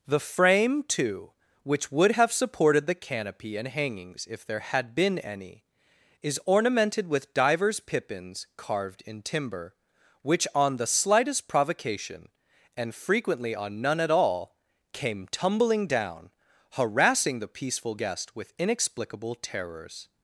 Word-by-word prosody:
The 150 +2 +2
frame 205 - +4
too, - - -2 0.3
which 145 +1 -2
would 180 +10 +5
have 235 0 +5
supported 155 - +3
the 180 - +1
canopy 110 - -7
and 110 - -6
hangings 115 -11 -5
if 115 - -11
there 110 -1 -5
had 120 -2 -3
been 185 +1 +2
any, 100 - -12 0.6
is 145 0 -2
ornamented 215 -1 +3
with 140 -1 -2
divers 205 +5 +3
pippins 90 0 -7
carved 95 -2 -6
in 110 -1 -14
timber, 125 - -6 0.5
which 170 +5 +2
on 140 -2 +3
the 120 -1 -3
slightest 215 - +4
provocation, 145 - -2 0.5
and 115 -2 -6
frequently 125 - -1
on 105 +1 -8
none 150 +5 +1
at 165 -1 +1
all, 90 - +2 0.4
came 100 -6 -5
tumbling 215 +2 +1
down; 85 - -3 0.4
harassing 130 - +3
the 105 - -8
peaceful 120 -3 -5
guest 105 - -6
with - - -12
inexplicable 120 - -2
terrors. 85 -8 -10
140 Hz, 135 wpm, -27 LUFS, -, 0.6 s, would